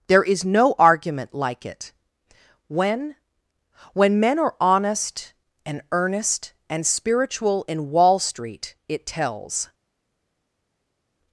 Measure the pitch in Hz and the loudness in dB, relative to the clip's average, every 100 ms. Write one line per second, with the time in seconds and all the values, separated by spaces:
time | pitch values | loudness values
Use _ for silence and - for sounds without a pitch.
0 | - 190 185 190 185 202 262 - 165 165 | 4 4 4 -2 2 4 4 6 6 6
1 | 170 143 123 139 131 123 101 - - _ | 0 -8 -8 -4 -6 -6 -12 -14 -20 _
2 | _ _ _ _ _ _ _ 151 196 226 | _ _ _ _ _ _ _ -2 -2 -2
3 | 302 285 _ _ _ _ _ _ - 190 | -8 -14 _ _ _ _ _ _ -10 2
4 | 202 208 220 302 302 - 180 190 202 214 | 4 4 2 2 -2 0 2 2 0 -4
5 | - - - _ _ _ - 147 - 175 | -6 -10 -16 _ _ _ -12 -12 -4 -2
6 | 185 196 220 - - _ _ 160 160 - | -2 -2 -4 -6 -8 _ _ -6 -4 -4
7 | 226 240 262 - 214 196 - 160 143 160 | -2 -2 -2 -2 -2 -2 -4 -8 -2 4
8 | 180 190 - - 117 104 - _ - 151 | 4 4 -2 -8 -12 -12 -16 _ -10 -8
9 | - 165 139 104 - - - _ _ _ | -8 -6 -6 -6 -10 -10 -10 _ _ _
10 | _ _ _ _ _ _ _ _ _ _ | _ _ _ _ _ _ _ _ _ _
11 | _ _ _ | _ _ _